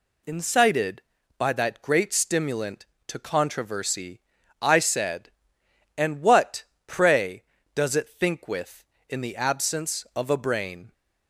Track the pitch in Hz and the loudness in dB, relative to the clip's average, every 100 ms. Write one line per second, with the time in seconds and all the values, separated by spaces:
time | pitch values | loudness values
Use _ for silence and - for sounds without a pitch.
0 | _ _ - 165 165 247 233 139 98 95 | _ _ -10 -8 0 4 4 4 -2 -6
1 | _ _ _ _ 127 123 117 - - 151 | _ _ _ _ -2 0 -2 -4 0 2
2 | 202 - - 165 151 117 104 98 - _ | 2 -2 0 -2 -2 -4 -6 -10 -20 _
3 | - - - 156 151 - 107 101 95 - | -16 -16 -2 0 0 -2 -6 -6 -4 -6
4 | 90 90 _ _ _ _ 135 160 - 127 | -8 -16 _ _ _ _ 4 4 4 -2
5 | 98 85 _ _ _ _ _ _ _ - | -2 -6 _ _ _ _ _ _ _ -2
6 | 156 143 175 233 - - _ _ _ - | -2 2 6 6 4 -10 _ _ _ 2
7 | 180 139 95 95 _ _ _ - 143 143 | 4 4 0 -8 _ _ _ -4 0 -2
8 | - _ 180 165 - 95 87 - _ _ | -4 _ -2 -2 -6 -8 -8 -18 _ _
9 | _ 131 123 110 131 143 - 156 160 - | _ -8 -8 -4 -2 -2 -4 -6 -6 -10
10 | - - 127 143 131 113 95 90 107 _ | -8 -8 -2 -2 0 -4 -4 -10 -20 _
11 | _ _ | _ _